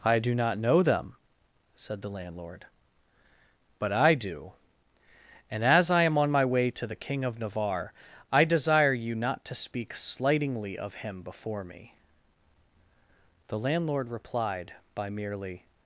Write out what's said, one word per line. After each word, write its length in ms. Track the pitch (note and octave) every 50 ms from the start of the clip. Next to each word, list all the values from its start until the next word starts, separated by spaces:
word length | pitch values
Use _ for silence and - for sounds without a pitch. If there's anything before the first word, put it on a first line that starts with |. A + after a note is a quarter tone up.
| -
"I 160 | A2+ A#2 A2+
do 140 | A2 B2 A#2+
not 240 | A#2+ A#2 A#2 G2+
know 240 | G#2 A2+ A#2 C#3+ F3
them," 340 | F#3 D3+ A2+ E2+ - - - _ _ _ _ _ _ _ _ _ _ _ _
said 260 | - - - A2 G2+
the 80 | G#2 G2+
landlord. 560 | G2+ G2 F2+ F2 E2 F2 E2+ E2+ F2+ F#2+ - - _ _ _ _ _ _ _ _ _ _ _ _ _ _ _ _ _ _ _ _ _
"But 160 | _ G#2+ G2+ G2+
I 220 | A2 C3+ D#3+ E3
do; 380 | B2+ G#2+ G2 E2 C#2+ D2+ F#2+ - _ _ _ _ _ _ _ _ _ _ _ - - - - - - _ _
and 120 | A2 A2 A2+
as 280 | B2+ D3 E3+ F3 E3
I 100 | F3+ E3+ E3+
am 140 | D#3+ D#3
on 140 | D3 D3 D3
my 120 | D3 C#3 C3+
way 280 | B2+ B2+ B2+ B2 B2
to 160 | A#2 - B2
the 80 | A2 A2
King 280 | - - - C#3+ C#3 C3
of 140 | B2+ A2+
Navarre, 560 | A2+ A2+ G#2 G2 G#2+ G#2+ G2+ F#2+ F2 F2+ - _ - - - - - - _
I 120 | - C#3 E3
desire 500 | D#3 E3+ D#3 C3 D#3+ D#3 D#3 D3+ C#3 C3
you 200 | A#2+ A2+ A#2 A#2
not 320 | A2+ A#2 B2+ - - _
to 100 | - B2+
speak 380 | - - - - B2 A2+ - -
slightingly 840 | - - - - - B2+ C#3 D3+ D3+ D3 C#3 B2+ A2+ G#2 G2 F#2
of 300 | - G2+ G#2 - - -
him 160 | A2 G2 F#2
before 420 | E2+ F2+ - - - A2+ G#2+ G2+ F#2+
me." 300 | F2 E2+ F2+ A2+ A#2 _ _ _ _ _ _ _ _ _ _ _ _ _ _ _ _ _ _ _ _ _ _ _ _ _ _ _ _ _ _ _ -
The 100 | A2 G#2+
landlord 500 | A2+ C3+ D#3 E3+ E3+ D#3 C#3+ C#3 B2+ A#2+
replied 640 | A#2 A2+ - - - A#2 A2+ G#2 F#2+ F#2 F2 - - - _ _ _
by 160 | - G2+ G2+
merely 560 | G2+ G#2 G#2 G#2 G#2 G2 G2 F#2+ F2+ F2 _ _ _ _ _